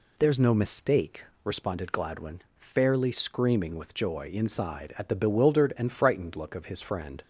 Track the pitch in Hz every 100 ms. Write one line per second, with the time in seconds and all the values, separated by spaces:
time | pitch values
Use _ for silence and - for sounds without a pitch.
0 | _ _ 151 135 123 110 98 - - 139
1 | 76 - - _ 104 - 101 90 92 -
2 | 80 76 78 87 _ _ - - 131 135
3 | 127 - - - 123 117 82 82 80 -
4 | 101 78 71 101 113 - 90 73 76 -
5 | - 98 107 104 143 147 143 - 120 -
6 | 131 95 87 82 78 90 - 95 - 95
7 | 76 67